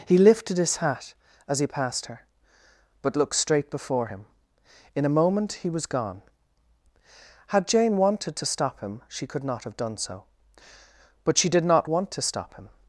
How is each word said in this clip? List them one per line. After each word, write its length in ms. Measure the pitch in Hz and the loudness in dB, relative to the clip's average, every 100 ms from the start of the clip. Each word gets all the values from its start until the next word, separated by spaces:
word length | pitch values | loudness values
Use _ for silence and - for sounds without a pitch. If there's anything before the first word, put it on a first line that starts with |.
| - | 4
He 100 | 180 | 8
lifted 400 | 202 220 - 180 | 8 8 0 -2
his 200 | 170 - | -2 0
hat 360 | 160 127 - _ _ _ - | -2 -4 -10 _ _ _ -6
as 120 | 139 | -2
he 80 | 143 | -2
passed 400 | - 127 - - | -2 -4 -6 -10
her, 140 | 113 _ _ _ _ _ _ _ _ | -18 _ _ _ _ _ _ _ _
but 140 | - 147 | -4 0
looked 200 | 139 - | 0 0
straight 340 | - 151 - | 0 0 0
before 380 | 143 - 127 | -10 -2 -2
him. 200 | 113 98 107 _ _ _ _ - _ | -2 -10 -16 _ _ _ _ -20 _
In 100 | - | -2
a 40 | 143 | 2
moment 440 | 151 175 202 208 | 4 4 2 -2
he 160 | - 180 | -6 -6
was 160 | 160 | -4
gone. 360 | - 135 107 101 _ _ _ _ _ _ _ _ _ - - - - | -4 -4 -6 -10 _ _ _ _ _ _ _ _ _ -20 -20 -20 -2
Had 200 | 202 180 | -2 2
Jane 300 | 226 233 196 | 2 4 4
wanted 380 | 196 208 - | 2 0 -6
to 100 | 156 | -8
stop 360 | 147 - 139 - | -8 -2 -4 -4
him 200 | 101 107 _ | -10 -10 _
she 200 | - 135 | -12 -8
could 160 | 143 | -6
not 200 | 135 117 | -6 -8
have 140 | - - | -10 -8
done 200 | 113 107 | -8 -6
so. 280 | - 95 _ _ _ _ - - - _ _ _ | -10 -12 _ _ _ _ -20 -20 -20 _ _ _
But 140 | - - | 0 0
she 120 | 180 | 2
did 140 | 175 | 2
not 260 | 170 160 - | 4 2 2
want 240 | 165 196 | -4 -4
to 80 | - | -6
stop 340 | - 113 87 | -6 -6 -10
him. 140 | - 98 _ | -16 -20 _